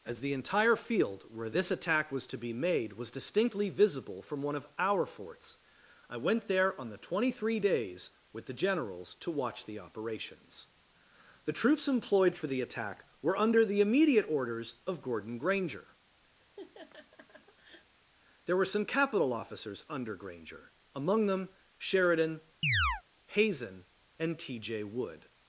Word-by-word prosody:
As 120 Hz, -1 st, -6 dB
the 140 Hz, +2 st, -2 dB
entire 205 Hz, -, +4 dB
field 200 Hz, -, -1 dB
where 115 Hz, 0 st, -7 dB
this 180 Hz, +7 st, +2 dB
attack 155 Hz, -3 st, +1 dB
was 135 Hz, -2 st, -3 dB
to -, -, -6 dB
be 120 Hz, 0 st, -6 dB
made 115 Hz, -, 0 dB
was 120 Hz, +2 st, -6 dB
distinctly 205 Hz, -, +1 dB
visible 190 Hz, -9 st, +2 dB
from 150 Hz, -2 st, -7 dB
one 145 Hz, +1 st, -2 dB
of 145 Hz, 0 st, -7 dB
our 200 Hz, +1 st, +3 dB
forts, 465 Hz, -1 st, -10 dB, 0.5 s
I -, -, -7 dB
went 225 Hz, -1 st, 0 dB
there 190 Hz, -2 st, +2 dB
on 125 Hz, -3 st, -8 dB
the 105 Hz, -, -12 dB
twenty 235 Hz, -, 0 dB
three 225 Hz, -2 st, -1 dB
days 95 Hz, -, 0 dB, 0.2 s
with -, -, -12 dB
the 130 Hz, -, -7 dB
generals 120 Hz, -, -2 dB
to 175 Hz, -, -5 dB
watch 125 Hz, -7 st, -4 dB
the 105 Hz, -1 st, -10 dB
operations. 110 Hz, -1 st, -9 dB, 0.7 s
The 155 Hz, -, -3 dB
troops 285 Hz, -, +3 dB
employed 195 Hz, -8 st, +3 dB
for 160 Hz, -3 st, -5 dB
the 135 Hz, -2 st, -2 dB
attack 115 Hz, -5 st, -5 dB, 0.2 s
were 170 Hz, +7 st, +1 dB
under 225 Hz, +2 st, +6 dB
the 205 Hz, -1 st, +2 dB
immediate 240 Hz, +2 st, +6 dB
orders 120 Hz, -5 st, -3 dB
of 180 Hz, -6 st, -4 dB
Gordon 115 Hz, -2 st, -5 dB
Granger. 185 Hz, +5 st, -1 dB, 2.6 s
There 180 Hz, -, +2 dB
were 190 Hz, 0 st, +4 dB
some 210 Hz, +2 st, +3 dB
capital 265 Hz, -, +3 dB
officers 110 Hz, -3 st, -4 dB
under 125 Hz, -9 st, -6 dB
Granger, 85 Hz, -4 st, -15 dB, 0.2 s
among 200 Hz, +10 st, +2 dB
them 190 Hz, -1 st, -1 dB, 0.3 s
Sheridan, 165 Hz, -4 st, +3 dB, 0.9 s
Hazen, 130 Hz, -, +1 dB, 0.3 s
and 165 Hz, 0 st, -2 dB
T 160 Hz, -8 st, -3 dB
J 110 Hz, 0 st, -5 dB
Wood. 110 Hz, +5 st, -7 dB
160 Hz, 150 wpm, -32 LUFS, -, 2.6 s, under